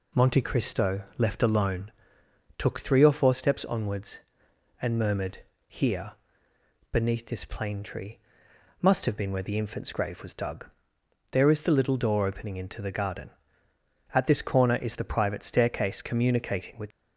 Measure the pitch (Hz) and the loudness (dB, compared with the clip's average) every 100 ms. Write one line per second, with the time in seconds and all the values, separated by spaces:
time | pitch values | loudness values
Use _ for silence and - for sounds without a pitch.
0 | _ 127 127 143 - 123 - - 98 98 | _ 2 4 4 0 -2 -2 0 0 -2
1 | - - 110 - 117 107 98 90 98 _ | -8 -2 0 2 2 2 0 -4 -10 _
2 | _ _ _ _ _ - 127 - - 131 | _ _ _ _ _ -4 -2 -2 2 6
3 | 151 135 131 127 - 135 - 117 104 101 | 6 6 2 2 -2 -2 -4 -4 -4 -6
4 | - - _ _ _ _ _ _ 123 117 | -8 -16 _ _ _ _ _ _ -2 0
5 | 107 101 95 - - _ _ - 131 92 | 0 0 -4 -8 -20 _ _ -2 -2 -2
6 | 107 - _ _ _ _ _ _ _ 120 | -8 -16 _ _ _ _ _ _ _ 0
7 | 117 117 - 110 - - 107 101 101 101 | 0 -2 -4 -8 -6 -6 -6 -6 -8 -10
8 | 98 - _ _ _ _ _ _ 180 196 | -10 -14 _ _ _ _ _ _ 4 4
9 | - 107 98 95 95 104 107 - - - | 2 -2 -2 -2 -2 -2 -2 -6 -6 -4
10 | 85 90 92 - 85 78 - _ _ _ | -4 -6 -12 -6 -6 -6 -16 _ _ _
11 | _ _ _ 131 143 151 - 143 131 131 | _ _ _ 4 4 4 4 2 2 0
12 | 113 104 98 - 110 92 92 - 101 95 | 0 2 0 -2 -8 -8 -8 -6 -6 -4
13 | 98 90 - _ _ _ _ _ _ _ | -4 -4 -14 _ _ _ _ _ _ _
14 | _ 131 127 143 - 131 123 120 120 - | _ 0 4 2 4 4 4 2 -2 -4
15 | 110 - 104 104 - - 120 - 101 - | -4 0 0 -2 0 2 2 0 -4 -4
16 | - 117 123 123 - 95 - - 107 _ | -4 0 2 0 -2 -6 -6 -12 -12 _
17 | _ | _